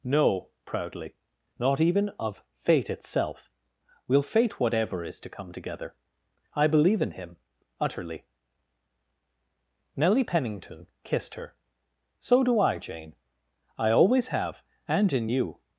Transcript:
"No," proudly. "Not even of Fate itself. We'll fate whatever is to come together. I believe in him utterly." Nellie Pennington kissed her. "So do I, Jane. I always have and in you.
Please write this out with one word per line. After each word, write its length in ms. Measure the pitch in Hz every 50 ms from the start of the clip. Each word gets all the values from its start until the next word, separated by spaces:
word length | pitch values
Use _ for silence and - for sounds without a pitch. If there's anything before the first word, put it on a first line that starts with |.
| -
"No," 460 | 123 135 151 147 120 98 92 - _ _ _ _
proudly. 500 | - - 101 87 87 - 90 80 80 _ _ _ _ _ _ _ _ _ -
"Not 220 | 117 135 139 135
even 280 | 160 170 170 196 208 202 - -
of 220 | 113 113 107 - _ _ _
Fate 360 | _ _ - 165 139 117 -
itself. 600 | 95 - - - - 139 104 76 73 - - _ _ _ _ _ _ _ _ _ _ _ _
We'll 140 | - 131 139
fate 380 | 139 - - 220 247 226 - -
whatever 440 | 127 113 107 113 110 98 98 87 85
is 160 | 82 - -
to 80 | - -
come 240 | - - 95 90 87
together. 420 | 92 87 90 82 - 80 - _ _ _ _ _ _ _ _ _ _ _ _ _
I 120 | 147 151
believe 340 | 151 147 151 151 185 220 196
in 120 | 147 98 82
him 240 | 92 90 85 85 _ _ _ _ _ _ _ _ _
utterly." 440 | 151 139 - - 87 82 82 78 _ _ _ _ _ _ _ _ _ _ _ _ _ _ _ _ _ _ _ _ _ _ _ _ _ _ _ _ _ _ _ _ _ _ _
Nellie 260 | 135 143 180 214 269
Pennington 680 | 262 - - 170 131 113 104 98 - - 85 80 92 _ _ _ _
kissed 320 | - - 123 - - -
her. 200 | - 80 - _ _ _ _ _ _ _ _ _ _ _ _ _ _
"So 240 | - - 247 262 262
do 160 | 247 240 220
I, 180 | 180 127 98
Jane. 380 | 85 - - 87 82 80 80 - _ _ _ _ _ _ _ _ _ _ _ _
I 140 | - 113 110
always 380 | 113 127 165 202 247 262 226 -
have 340 | - 113 92 85 - - _ _ _ _ _
and 260 | - 147 185 214 180 139
in 160 | 123 113
you. 320 | 110 120 131 113 85 - _ _ _ _